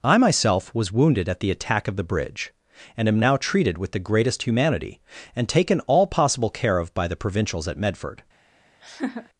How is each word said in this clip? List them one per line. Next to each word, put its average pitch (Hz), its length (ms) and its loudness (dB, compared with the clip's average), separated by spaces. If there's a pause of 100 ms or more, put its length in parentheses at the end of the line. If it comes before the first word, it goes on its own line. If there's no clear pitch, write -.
I 156 140 4
myself 123 560 2
was 110 180 -2
wounded 110 380 2
at 90 120 -4
the 98 100 0
attack 107 360 -2
of 98 80 -6
the 98 80 -4
bridge, - 480 -6 (460)
and 110 100 0
am 107 120 4
now 131 180 4
treated 135 400 0
with 90 140 -6
the - 80 -4
greatest 107 440 0
humanity, 117 560 -2 (360)
and 120 120 -2
taken 175 340 2
all 175 260 4
possible 135 420 0
care 98 300 0
of 82 160 -6
by 87 120 -2
the 85 80 -4
provincials 95 520 -4
at 78 100 -8
Medford. 92 460 -6 (1160)